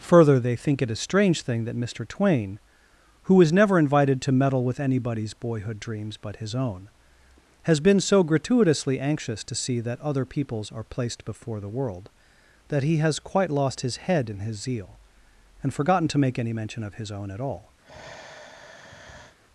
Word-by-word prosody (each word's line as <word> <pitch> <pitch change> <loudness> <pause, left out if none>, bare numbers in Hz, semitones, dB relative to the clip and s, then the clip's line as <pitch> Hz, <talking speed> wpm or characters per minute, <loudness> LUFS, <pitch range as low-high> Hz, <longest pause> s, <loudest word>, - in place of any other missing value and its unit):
Further, 160 -6 +8
they 125 0 -1
think 140 +3 -1
it 135 - 0
a 110 - -4
strange 185 - +2
thing 115 -3 -3
that 120 - -7
Mister 120 0 -6
Twain, 110 - 0 0.6
who 190 - +5
was 175 -4 +8
never 200 -1 +6
invited 145 -3 +4
to 140 - 0
meddle 130 -1 +3
with 125 +1 -3
anybody's 120 -6 -2
boyhood 115 -2 -7
dreams 105 -1 -9
but 105 -1 -12
his 110 +1 -8
own, 105 -7 -5 0.7
has 165 -2 +3
been 200 +6 +6
so 195 +2 +5
gratuitously 155 - +2
anxious 135 -6 -4
to - - -11
see 120 +1 -2
that 120 +3 -6
other 145 -4 -2
people's 115 -8 -6
are 110 - -11
placed 120 +1 -7
before 110 0 -10
the 100 0 -11
world 115 -6 -7 0.6
that 145 -2 0
he 160 +4 +1
has 155 -2 +1
quite 190 -4 -1
lost 140 -2 -1
his 125 -4 -4
head 160 -11 -1
in 105 -3 -10
his 110 +1 -8
zeal 110 -4 -8 0.6
and 135 - -2
forgotten 160 +5 +2
to 150 - -3
make 130 -2 +2
any 115 -2 -3
mention 110 0 -7
of 100 -3 -11
his 110 0 -10
own 100 -1 -10
at 95 - -12
all. 135 -1 -8
130 Hz, 180 wpm, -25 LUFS, 110-150 Hz, 0.7 s, Further